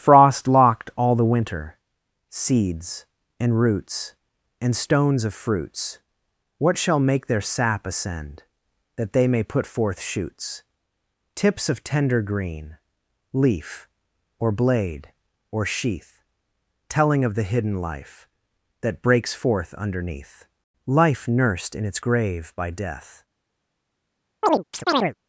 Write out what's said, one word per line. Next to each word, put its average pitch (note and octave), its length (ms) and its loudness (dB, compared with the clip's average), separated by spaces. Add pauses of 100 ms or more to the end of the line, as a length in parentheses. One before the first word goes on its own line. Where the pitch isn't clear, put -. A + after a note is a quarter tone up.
Frost C#3 460 8
locked B2+ 500 4
all B2 180 2
the A#2 160 2
winter, G2+ 460 -4 (500)
Seeds, F#2 760 -2 (340)
and A#2 200 2
roots, - 560 -2 (440)
and B2 160 0
stones C#3+ 480 2
of A2 80 -2
fruits, - 680 -6 (580)
What E3+ 180 0
shall D#3+ 240 0
make C3+ 280 0
their A2+ 120 0
sap A2 460 -2
ascend D#2+ 560 -8 (540)
That A2 180 -6
they B2+ 140 4
may A#2+ 160 0
put B2 240 -4
forth G#2 340 -4
shoots? - 640 -8 (720)
Tips - 340 0
of C3+ 140 -4
tender C3 400 0
green, E2+ 540 -6 (540)
Leaf, C3 560 -2 (520)
or A2+ 120 0
blade, G#2 580 -2 (420)
or G#2+ 160 -2
sheath; - 560 -6 (680)
Telling D3 340 2
of A2+ 120 0
the A2+ 80 -2
hidden G#2 340 -2
life D#2+ 500 -10 (540)
That G#2+ 220 -4
breaks B2 320 2
forth G2+ 400 -2
underneath, F2 720 -8 (400)
Life D3 400 2
nursed A#2 480 0
in G#2+ 100 -6
its G2 140 -6
grave G#2 580 -2
by F2 160 -6
Death. E2+ 540 -12 (2000)